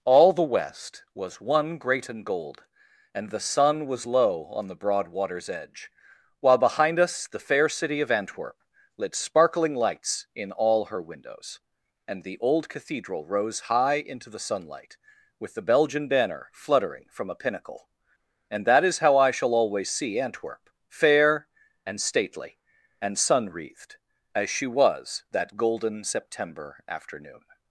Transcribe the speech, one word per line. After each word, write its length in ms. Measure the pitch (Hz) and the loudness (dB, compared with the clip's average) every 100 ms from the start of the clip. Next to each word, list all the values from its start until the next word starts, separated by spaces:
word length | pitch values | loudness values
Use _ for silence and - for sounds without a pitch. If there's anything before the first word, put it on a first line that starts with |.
All 300 | 127 131 180 | 8 8 8
the 80 | 180 | 6
west 640 | 156 110 73 - - - _ | 0 0 -2 -10 -18 -18 _
was 280 | - 90 - | -10 -10 -8
one 360 | 101 151 151 165 | 0 0 0 -6
great 320 | 127 131 117 | -2 -2 -2
and 160 | 113 | -12
gold, 380 | 104 92 73 - _ _ _ _ _ | -6 -6 -6 -14 _ _ _ _ _
and 160 | 101 104 | -10 -6
the 100 | 104 | -6
sun 460 | - - 143 151 | -2 4 4 2
was 220 | 143 123 120 | -4 -6 0
low 380 | 127 113 85 | 2 4 2
on 200 | 78 104 | -6 -8
the 100 | 98 | -8
broad 340 | 85 101 101 87 | -4 0 0 -2
water's 380 | 90 95 90 92 | -4 -4 -4 -8
edge, 440 | 87 80 - - _ _ _ _ _ | -10 -12 -18 -20 _ _ _ _ _
while 180 | 131 127 | 4 6
behind 400 | 123 - 156 170 | 4 2 0 2
us 300 | 175 - - | 0 0 -10
the 180 | 104 | -12
fair 240 | - 139 151 | 0 2 2
city 320 | - 156 147 | -2 -4 -4
of 80 | 139 | 0
Antwerp 480 | 110 95 - 71 - _ _ _ - | -2 -2 -10 -12 -14 _ _ _ -8
lit 160 | 101 | -6
sparkling 600 | - - 156 160 170 160 | -6 0 4 4 4 0
lights 500 | 135 110 80 - - - | 2 0 0 -6 -8 -10
in 180 | - 98 | -12 -10
all 340 | - 110 110 | 0 2 2
her 140 | 104 101 | 0 -8
windows, 600 | 82 78 60 50 - - _ _ _ _ - | -8 -14 -16 -16 -16 -18 _ _ _ _ -10
and 160 | 98 | -10
the 160 | 90 95 | -10 -4
old 280 | 123 160 151 | 0 0 -2
Cathedral 600 | 143 - 139 95 87 76 | -14 -8 -10 -6 -10 -2
rose 420 | 101 107 107 - | -2 -2 -6 -4
high 260 | 123 131 147 | 0 0 -2
into 340 | - 127 123 | -4 -14 -14
the 80 | 104 | -14
sunlight, 580 | - 101 80 71 _ - _ _ _ _ | -6 -6 -6 -18 _ -20 _ _ _ _
with 140 | 101 | -10
the 140 | - 92 | -6 2
Belgian 400 | 123 156 147 143 | 2 2 -2 0
banner 420 | 135 107 73 - | 0 0 -4 -14
fluttering 540 | - - 139 95 65 _ | -18 2 2 2 -8 _
from 180 | - 98 | -10 -8
a 60 | |
pinnacle; 520 | 87 127 95 - - _ _ _ _ _ _ _ | -4 -6 -6 -12 -18 _ _ _ _ _ _ _
and 160 | 104 | -2
that 180 | 110 131 | 4 4
is 160 | 180 165 | 4 2
how 180 | 156 139 | 4 6
I 120 | 135 | 4
shall 240 | 123 127 | 2 2
always 380 | 117 110 101 92 | 2 2 -2 -4
see 280 | - 135 104 | -6 -4 -4
Antwerp, 520 | 131 - - - _ _ _ | -4 -8 -14 -14 _ _ _
fair, 580 | - 156 147 151 151 _ _ _ _ | 2 4 6 6 2 _ _ _ _
and 160 | - 104 | -12 -6
stately, 560 | - 131 98 - - _ _ _ _ _ | -2 -2 -2 -8 -14 _ _ _ _ _
and 200 | 101 101 | -6 -2
sun 300 | - 139 104 | 2 2 0
wreathed, 480 | 85 71 - - - _ _ _ | -10 -14 -16 -20 -20 _ _ _
as 160 | - 101 | -4 -4
she 160 | - | -4
was 600 | 131 120 123 71 64 - _ | -2 4 2 2 -10 -14 _
that 260 | 95 90 | -4 -4
golden 480 | 104 117 113 110 107 | -2 0 0 -4 -4
September 800 | 98 110 - - 92 78 73 - - | -6 -6 -8 -10 -10 -10 -16 -16 -10
afternoon. 560 | 82 - 76 73 - _ _ _ | -10 -10 -16 -16 -20 _ _ _